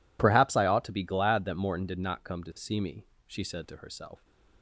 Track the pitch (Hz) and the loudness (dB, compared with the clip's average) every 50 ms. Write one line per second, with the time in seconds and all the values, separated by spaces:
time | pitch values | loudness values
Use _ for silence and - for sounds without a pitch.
0 | _ _ _ - - 107 107 120 139 - - 120 101 92 98 117 - - 95 98 | _ _ _ 4 6 8 8 8 6 6 4 2 4 4 4 2 0 -2 -4 -4
1 | 92 87 95 95 98 107 113 104 92 95 85 87 98 98 87 90 95 90 92 90 | -4 -2 -2 0 2 2 2 2 0 -4 -4 -2 -2 -2 -2 -2 -4 -4 -4 -4
2 | 92 92 90 - _ - 92 87 85 82 - - - - 107 104 101 85 - 110 | -4 -4 -6 -8 _ -10 -10 -8 -8 -12 -14 -14 -8 -4 -4 -4 -4 -4 -8 -12
3 | - _ _ _ _ _ - - 92 - - 85 80 - 80 - - - - - | -20 _ _ _ _ _ -8 -8 -8 -6 -8 -10 -10 -12 -14 -16 -14 -16 -14 -14
4 | 87 - - _ _ _ _ _ _ _ _ _ | -14 -16 -18 _ _ _ _ _ _ _ _ _